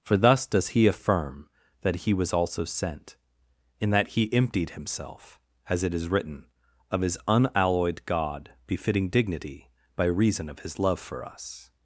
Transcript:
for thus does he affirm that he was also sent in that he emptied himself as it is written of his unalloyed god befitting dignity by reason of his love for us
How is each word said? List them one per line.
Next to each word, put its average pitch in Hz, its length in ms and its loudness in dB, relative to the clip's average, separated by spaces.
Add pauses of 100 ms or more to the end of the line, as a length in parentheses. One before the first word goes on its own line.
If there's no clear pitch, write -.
for 104 140 2
thus 123 280 6
does - 240 0
he 113 180 4
affirm 78 600 0 (320)
that 90 160 0
he 104 160 0
was 92 200 0
also 85 320 -2
sent - 520 -8 (640)
in 107 100 0
that 104 200 2
he 110 240 0
emptied 120 380 0
himself - 680 -14 (280)
as 90 160 0
it 87 100 -2
is 82 140 -4
written 82 380 -2 (460)
of 92 100 0
his 90 160 -2 (100)
unalloyed 92 800 2
god 76 460 -4 (160)
befitting 98 420 -2
dignity 90 640 -4 (240)
by 92 100 0
reason 90 440 2
of 71 100 -14
his - 180 -12
love 95 220 0
for - 260 -12
us - 460 -18 (140)